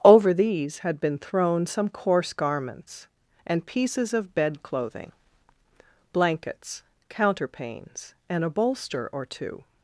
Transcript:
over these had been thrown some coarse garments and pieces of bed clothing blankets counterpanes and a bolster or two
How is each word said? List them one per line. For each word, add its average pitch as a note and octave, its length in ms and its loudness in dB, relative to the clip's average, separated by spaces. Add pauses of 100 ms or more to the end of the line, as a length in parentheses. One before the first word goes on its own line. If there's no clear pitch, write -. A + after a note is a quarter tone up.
over G3+ 300 10
these F3 460 -2
had E3 200 -4
been D3 200 -2
thrown F3 480 0
some G#3 200 -2
coarse F3+ 460 0
garments C#3+ 760 -6 (380)
and E3+ 200 -2
pieces B3 480 -2
of G#3 200 -4
bed D3+ 280 0
clothing A2+ 500 -8 (1000)
blankets - 720 -2 (260)
counterpanes - 1040 -4 (140)
and E3+ 160 -2
a E3 60 -2
bolster G#3+ 600 -2
or C3+ 140 -6
two - 380 -10 (200)